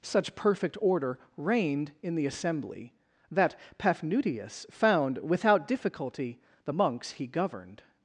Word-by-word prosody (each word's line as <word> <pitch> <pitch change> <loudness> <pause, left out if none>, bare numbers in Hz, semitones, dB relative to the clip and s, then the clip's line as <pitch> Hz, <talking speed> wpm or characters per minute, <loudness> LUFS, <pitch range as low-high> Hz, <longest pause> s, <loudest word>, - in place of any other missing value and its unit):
Such - - 0
perfect 195 -6 +1
order 135 -9 +2 0.2
reigned 150 -6 +1
in 170 -2 -4
the 155 -3 +1
assembly, 140 -5 -4 0.4
that - - +3 0.2
Paphnutius 185 - -1
found, 160 - +4
without 195 +5 +4
difficulty, 140 - -4 0.3
the 145 - -3
monks 145 -7 0
he 140 - -7
governed. 120 - -5
160 Hz, 120 wpm, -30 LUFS, 135-195 Hz, 0.4 s, found